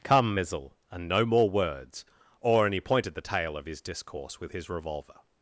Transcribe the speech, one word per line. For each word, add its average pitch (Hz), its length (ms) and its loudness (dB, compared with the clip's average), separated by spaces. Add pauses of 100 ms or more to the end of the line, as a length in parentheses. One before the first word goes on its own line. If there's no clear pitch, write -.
Come, 123 320 4
mizzle, 87 420 -4 (160)
and 87 160 -8
no 98 180 2
more 117 240 6
words, 78 560 -2 (340)
or" 113 260 4
and 98 80 0
he 92 60 0
pointed 123 340 0
the 95 80 -10
tail 82 340 -4
of 73 100 -10
his 78 160 -10
discourse - 580 -10
with 82 120 -10
his 90 180 -10
revolver. 78 440 -8 (280)